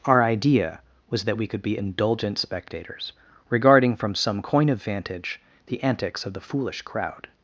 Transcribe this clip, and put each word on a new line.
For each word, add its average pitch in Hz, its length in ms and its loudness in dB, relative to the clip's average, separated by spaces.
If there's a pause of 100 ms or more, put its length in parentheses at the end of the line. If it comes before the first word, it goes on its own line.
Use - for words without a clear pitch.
Our 127 180 6
idea 113 560 2 (320)
was 104 140 -4
that 104 120 0
we 110 80 -2
could 104 160 -8
be 104 160 -2
indulgent 104 640 -2
spectators, - 720 -10 (360)
regarding 123 460 6
from 104 200 -4
some 101 260 -2
coign 147 300 2
of 113 120 -2
vantage 95 600 -8 (240)
the - 180 -6
antics 104 400 -2
of 98 80 -6
the 95 80 -10
foolish 135 400 -4
crowd. - 500 -8 (140)